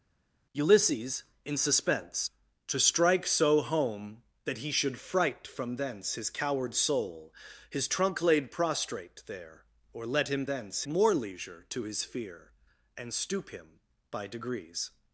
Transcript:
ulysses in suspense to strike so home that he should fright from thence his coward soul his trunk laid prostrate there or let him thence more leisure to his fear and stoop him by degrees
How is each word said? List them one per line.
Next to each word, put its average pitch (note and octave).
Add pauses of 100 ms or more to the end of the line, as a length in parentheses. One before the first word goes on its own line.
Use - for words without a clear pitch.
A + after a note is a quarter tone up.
(520)
ulysses C#3+ (200)
in D3
suspense C3 (380)
to -
strike F3
so D3+
home A2+ (220)
that F3+
he D3
should C3
fright F3
from B2
thence A#2+
his A2+
coward C3+
soul F2+ (340)
his C3+
trunk F#3
laid D3+
prostrate C3
there E2 (280)
or A#2
let C#3
him C#3
thence B2+
more F#3+
leisure F#2
to B2
his G#2
fear F2 (460)
and A#2+
stoop -
him D#2+ (300)
by G#2
degrees A2 (240)